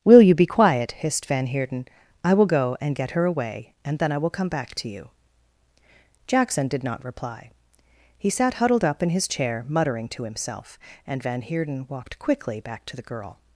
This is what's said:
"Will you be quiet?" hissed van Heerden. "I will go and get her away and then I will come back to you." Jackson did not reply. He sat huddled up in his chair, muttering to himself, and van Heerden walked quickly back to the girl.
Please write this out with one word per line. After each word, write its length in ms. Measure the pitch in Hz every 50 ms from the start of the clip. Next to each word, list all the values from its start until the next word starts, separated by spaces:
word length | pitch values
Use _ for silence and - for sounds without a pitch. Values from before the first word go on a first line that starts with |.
| _
"Will 180 | 208 233 240
you 120 | 220 185 175
be 120 | 151 175
quiet?" 480 | - - - 220 185 139 123 120 - -
hissed 320 | - - 156 - - -
van 220 | - 143 131 131
Heerden. 400 | 123 131 139 131 127 135 127 127 - _ _ _ _ _ _ -
"I 100 | 175 190
will 120 | 202 214
go 320 | 175 170 143 131 123 127 -
and 140 | - 147 143
get 160 | 135 131 -
her 140 | - 170 175
away 480 | 180 175 147 120 113 104 107 117 _ _ _ _
and 160 | 143 151 147
then 120 | 165 151
I 60 | 147
will 120 | 147 151 165
come 200 | - - 190 180
back 240 | 165 143 120 - -
to 140 | - - 117
you." 200 | 101 95 78 - _ _ _ _ _ _ _ _ _ _ _ _ _ _ _ _ _ _ _ _ _ _ _
Jackson 400 | - 254 262 247 - - 151 139
did 160 | 127 143 131 127
not 200 | 127 117 - -
reply. 480 | 123 - - - 123 117 117 117 117 _ _ _ _ _ _ _ _ _ _ _ _ _
He 120 | _ - 202
sat 260 | - - 254 254 247
huddled 280 | - 233 - 240 233 185
up 200 | 156 147 _ 180
in 60 | 175
his 180 | 165 190 -
chair, 380 | - - - 135 120 117 113 117
muttering 400 | 131 151 160 160 143 120 113 113 117
to 140 | - - 120
himself, 560 | 110 110 - - - 110 98 101 - - _ - - - - _
and 160 | - 139 131
van 200 | 123 127 123 123
Heerden 460 | 113 - 165 165 165 147 139 131 131 -
walked 300 | 143 127 123 - - _
quickly 420 | - 302 277 - - 127 107 107
back 240 | - 123 113 - _
to 100 | - -
the 60 | 127
girl. 400 | - - 123 113 101 92 82 _ _ _ _